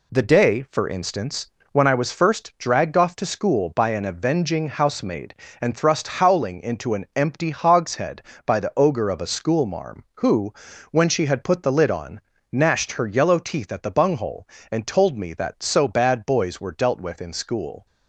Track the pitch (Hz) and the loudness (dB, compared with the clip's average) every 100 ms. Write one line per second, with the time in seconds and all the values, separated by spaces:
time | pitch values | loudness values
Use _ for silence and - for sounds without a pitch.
0 | _ 120 110 165 170 107 135 - 101 92 | _ -2 4 6 6 0 -4 -4 -4 -4
1 | 87 101 117 - - _ _ 143 139 127 | -6 -8 -8 -8 -14 _ _ 2 4 2
2 | 123 - 180 220 - _ 120 123 160 175 | -2 2 2 2 -8 _ 0 2 2 2
3 | 175 - 190 - 208 123 87 85 113 107 | 0 -2 -10 -2 0 0 0 0 0 0
4 | 101 87 123 170 160 160 156 - 147 - | -4 -2 -2 0 0 -2 -4 0 0 0
5 | 95 82 62 - - - 120 113 156 156 | -8 -8 -12 -18 -20 -6 -6 2 2 2
6 | - - 185 185 104 90 117 120 131 101 | -4 2 4 4 0 -6 -8 -6 -2 -4
7 | 90 135 151 - 165 143 170 175 160 - | -2 -2 -2 -2 -6 0 4 4 4 -8
8 | 85 71 - - - 107 92 - 147 127 | -8 -10 -20 -8 0 0 0 2 2 2
9 | 101 87 87 - - 165 113 82 64 - | -2 -4 -6 -4 -2 0 -2 -6 -10 -16
10 | _ - 254 131 101 - - - - 156 | _ -2 2 2 0 -10 -20 -20 -2 2
11 | 170 - 143 135 - 180 135 139 139 87 | 2 2 0 -2 0 0 2 2 2 0
12 | 71 98 _ _ _ 120 160 123 - - | -6 -16 _ _ _ 0 0 0 -4 -6
13 | 113 110 165 170 - 151 104 98 104 95 | -2 0 2 2 0 -8 -8 -8 -2 0
14 | 185 156 87 - - - - 113 107 - | 0 0 -6 -10 -18 -20 -8 -6 -2 2
15 | 196 120 87 82 82 - - 170 139 117 | 2 0 -10 -6 -8 -6 -2 0 2 2
16 | 127 123 104 131 90 - 95 82 127 - | 2 0 0 0 0 -4 -10 -2 -2 0
17 | 90 - 87 - - 117 78 - _ _ | -8 -10 -10 -10 -6 -6 -6 -12 _ _